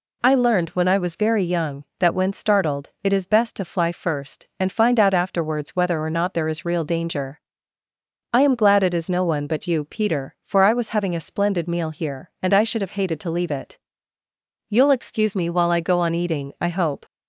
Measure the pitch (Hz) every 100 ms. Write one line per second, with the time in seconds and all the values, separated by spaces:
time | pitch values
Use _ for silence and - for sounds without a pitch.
0 | _ _ 254 269 240 208 170 - 180 196
1 | 175 - 214 226 175 175 160 139 - _
2 | 175 180 190 - - 202 170 143 139 _
3 | - 196 185 214 233 - 180 - 170 175
4 | 175 143 139 - - _ 190 - 233 247
5 | 196 185 180 175 156 151 143 - 180 160
6 | 156 165 180 170 156 156 170 175 156 165
7 | 165 147 135 143 _ _ _ _ _ _
8 | _ _ _ 247 285 254 208 202 185 170
9 | 165 180 180 147 143 156 - 165 147 -
10 | 208 151 135 _ _ 196 196 240 233 220
11 | 190 170 - - 202 180 165 170 160 156
12 | 151 135 165 _ 185 196 226 220 190 196
13 | 185 160 175 170 175 139 - - _ _
14 | _ _ _ _ _ _ _ 208 285 262
15 | - - 214 202 170 170 170 170 165 175
16 | 170 165 175 151 139 - 175 170 165 143
17 | - _